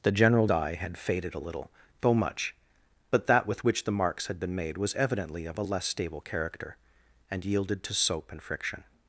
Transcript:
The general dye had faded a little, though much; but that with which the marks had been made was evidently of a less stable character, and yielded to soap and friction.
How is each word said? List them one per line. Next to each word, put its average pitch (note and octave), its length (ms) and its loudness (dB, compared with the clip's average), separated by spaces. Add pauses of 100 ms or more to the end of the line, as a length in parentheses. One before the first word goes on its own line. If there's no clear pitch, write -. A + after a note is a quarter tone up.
The G#2 80 6
general A2+ 360 6
dye E2 320 2
had E2+ 240 -8
faded F2+ 360 -2
a - 40 -6
little, D2 320 -8 (320)
though A#2+ 120 6
much; - 400 0 (560)
but A#2+ 160 2
that A#2+ 200 6
with G#2 180 -2
which A#2 200 2
the A2 80 0
marks F#2 340 0
had F2+ 120 -6
been F2+ 160 -4
made E2 220 -4
was G2 180 -2
evidently F2+ 520 -2
of E2 120 -8
a G#2+ 40 -2
less G2 260 -2
stable D#2 340 -4
character, - 560 -6 (540)
and F#2+ 140 -4
yielded G2+ 400 0
to G2+ 100 -6
soap - 380 -2
and D#2 100 -14
friction. - 400 -6 (260)